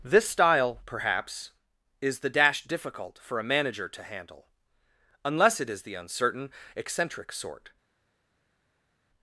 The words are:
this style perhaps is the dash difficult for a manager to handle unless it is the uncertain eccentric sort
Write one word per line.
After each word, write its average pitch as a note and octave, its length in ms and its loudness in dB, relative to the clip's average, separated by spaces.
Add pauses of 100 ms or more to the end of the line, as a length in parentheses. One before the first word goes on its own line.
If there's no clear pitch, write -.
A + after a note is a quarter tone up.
this F#3+ 240 6
style D3 600 4
perhaps G#2+ 640 -4 (500)
is C3+ 200 -2
the C#3 80 -2
dash C#3+ 340 4
difficult C3+ 580 -8
for A#2+ 180 -4
a A2 40 -4
manager A#2+ 460 0
to - 120 -14
handle F2 460 -14 (760)
unless D#3+ 360 4
it B2 100 -4
is G2+ 140 -6
the G2+ 100 -10
uncertain A#2+ 560 -4 (260)
eccentric - 560 -6
sort - 400 -10 (1500)